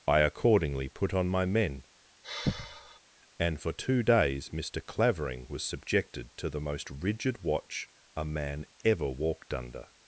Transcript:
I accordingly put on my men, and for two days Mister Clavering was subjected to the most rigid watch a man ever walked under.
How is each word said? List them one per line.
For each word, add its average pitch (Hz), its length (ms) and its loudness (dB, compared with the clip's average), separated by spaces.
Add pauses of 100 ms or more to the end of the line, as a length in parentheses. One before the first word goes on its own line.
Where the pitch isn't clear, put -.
I 76 140 6
accordingly 76 680 4
put 92 240 -2
on 92 140 2
my 92 180 2
men, 92 400 0 (1500)
and 82 220 0
for 80 140 -2
two 127 300 0
days 80 500 4
Mister 80 260 -6
Clavering 73 720 -2
was 71 140 -6
subjected - 760 -4
to 85 120 -4
the 73 120 -4
most 73 280 -6
rigid 104 520 -2
watch - 460 -2 (280)
a 78 80 -2
man 76 420 -4 (200)
ever 82 240 2
walked 73 440 -2
under. 62 340 -10 (200)